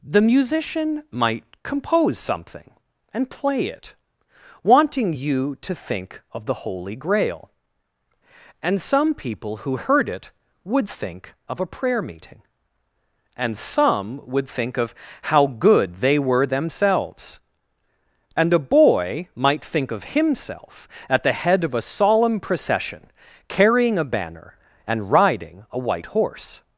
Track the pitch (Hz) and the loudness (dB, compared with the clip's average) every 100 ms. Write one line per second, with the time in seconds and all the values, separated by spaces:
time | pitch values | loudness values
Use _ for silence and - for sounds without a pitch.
0 | 135 196 220 262 254 311 311 330 311 302 | 2 2 4 4 2 -2 -4 -4 -4 -4
1 | - 120 117 113 _ _ - 277 - 330 | -6 0 0 0 _ _ -6 -6 0 2
2 | 294 117 - 87 82 85 - _ _ _ | 2 0 -4 -6 -6 -18 -20 _ _ _
3 | _ 220 254 - 277 277 120 82 - _ | _ -6 -6 -4 -2 -2 -4 -6 -18 _
4 | _ _ _ _ - - 185 254 311 269 | _ _ _ _ -20 -6 4 6 6 0
5 | 208 143 143 131 139 135 - 175 - 101 | -2 -2 0 0 -2 -6 -8 -8 -4 -6
6 | 92 - _ 117 110 127 110 92 92 117 | -6 -16 _ -10 -6 -4 -4 -6 -8 -8
7 | 151 208 135 82 - _ _ _ _ _ | -2 0 0 -4 -14 _ _ _ _ _
8 | _ _ _ - - _ 165 196 - 277 | _ _ _ -20 -20 _ -2 -2 2 2
9 | 311 302 127 107 107 107 139 131 - 285 | 2 0 -6 -6 -8 -6 -4 -4 0 0
10 | 117 92 - _ _ _ 180 269 202 - | 0 -8 -12 _ _ _ -4 -4 -4 -8
11 | 95 87 - _ - 123 180 - 254 247 | -8 -8 -18 _ -12 -8 -8 -4 -2 -2
12 | 139 82 - - _ _ _ _ _ _ | -6 -12 -20 -20 _ _ _ _ _ _
13 | _ _ _ - 120 107 - - 294 117 | _ _ _ -6 -6 -4 -4 2 2 2
14 | 98 131 120 135 135 - 117 123 117 - | -4 -12 -2 -2 -2 -4 -4 -2 -4 -6
15 | - - - 156 143 117 180 180 95 90 | -20 -14 2 4 4 2 4 4 2 0
16 | 127 147 135 123 135 135 165 - 202 175 | 0 2 2 2 2 -2 -4 0 0 0
17 | 87 - - - _ _ _ _ _ _ | -4 -10 -16 -16 _ _ _ _ _ _
18 | _ _ _ - 165 170 135 294 294 104 | _ _ _ 0 2 2 4 6 6 6
19 | 90 123 180 - 139 147 - 160 131 107 | 0 -6 -8 0 0 0 -2 -2 -2 -6
20 | - 196 320 277 - 85 - - - - | -2 0 0 0 -6 -12 -14 -20 -20 -20
21 | - 131 139 120 170 185 165 120 - - | -2 0 2 0 2 2 2 -2 -4 0
22 | 202 220 233 214 - 175 - 101 - 78 | 4 4 2 -2 -4 -4 -2 -2 -4 -12
23 | - _ - - _ - 208 240 240 202 | -20 _ -20 -20 _ 4 4 6 2 0
24 | 143 110 82 82 85 _ _ _ - 113 | -2 -2 -4 -10 -18 _ _ _ -4 -4
25 | 98 147 196 110 78 87 110 131 123 87 | 4 4 4 0 -8 -16 -10 -6 -2 -4
26 | - 214 185 - - - _ | -2 -2 -2 -6 -16 -18 _